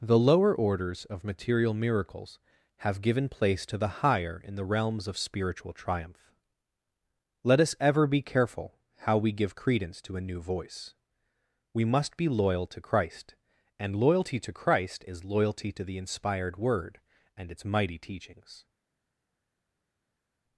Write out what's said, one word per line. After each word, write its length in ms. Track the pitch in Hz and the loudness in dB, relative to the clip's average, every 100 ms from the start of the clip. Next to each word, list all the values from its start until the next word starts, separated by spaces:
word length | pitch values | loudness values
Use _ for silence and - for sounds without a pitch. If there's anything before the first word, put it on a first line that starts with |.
The 140 | 113 117 | 6 6
lower 380 | 123 170 202 | 8 6 4
orders 500 | - 107 95 90 90 | 2 0 0 -2 -8
of 180 | - 98 | -10 -8
material 520 | 101 95 - 117 117 | -8 -6 0 2 2
miracles 640 | 107 117 110 95 - 92 - _ _ _ _ | 0 0 0 -2 -10 -16 -20 _ _ _ _
have 260 | 104 98 | -4 0
given 260 | 107 120 139 | 0 0 -2
place 380 | - 101 95 - | 2 2 2 -4
to 100 | 101 | -4
the 240 | 101 - | -4 0
higher 400 | 143 110 85 85 | 2 2 -2 -8
in 120 | 98 | -10
the 100 | 101 | -8
realms 420 | 95 107 110 110 98 | -2 0 0 -2 -6
of 80 | |
spiritual 580 | 92 - 101 90 87 90 | -6 -6 -4 -4 -4 -10
triumph. 600 | - - 87 82 - _ _ _ _ _ _ _ _ _ _ _ _ | -8 -4 -4 -6 -16 _ _ _ _ _ _ _ _ _ _ _ _
Let 160 | 120 131 | 4 4
us 160 | 160 - | 4 4
ever 280 | 139 147 147 | 2 4 4
be 160 | 143 | 2
careful 560 | - 127 120 - 92 _ _ _ | 2 0 0 -2 -12 _ _ _
how 180 | - 107 | 2 4
we 120 | 110 | 4
give 220 | 104 101 | 2 -2
credence 480 | - - 120 85 80 | 0 0 0 -2 -10
to 140 | - 92 | -8 -6
a 40 | |
new 200 | 92 90 | -6 -6
voice. 540 | 82 90 - - - _ _ _ _ _ _ _ _ | -4 -4 -6 -14 -16 _ _ _ _ _ _ _ _
We 140 | 113 | 0
must 320 | 113 131 143 - | 2 2 0 -2
be 100 | 170 | 0
loyal 380 | 117 98 90 | 4 2 2
to 160 | 90 - | -2 -10
Christ, 540 | - 110 85 - - _ _ _ _ _ | 0 0 0 -8 -20 _ _ _ _ _
and 180 | 101 | -4
loyalty 440 | 101 127 185 180 123 | 2 4 4 0 -6
to 120 | - | -8
Christ 520 | - - 131 92 - | -4 0 2 0 -10
is 220 | - 87 92 | -12 -12 -2
loyalty 480 | 104 107 - 104 | 2 2 0 -8
to 100 | - | -8
the 140 | 95 95 | -8 -8
inspired 580 | 92 - 104 98 92 92 | -10 -6 -4 -2 -4 -2
Word, 460 | 120 107 82 - _ _ _ - | 0 0 -4 -16 _ _ _ -16
and 160 | 90 | -14
its 140 | 98 101 | -10 -2
mighty 320 | 104 98 85 | 0 0 -4
teachings. 680 | - 92 - 90 _ - _ _ _ _ _ _ _ _ _ _ _ _ _ _ _ _ _ _ _ | -12 -14 -14 -20 _ -20 _ _ _ _ _ _ _ _ _ _ _ _ _ _ _ _ _ _ _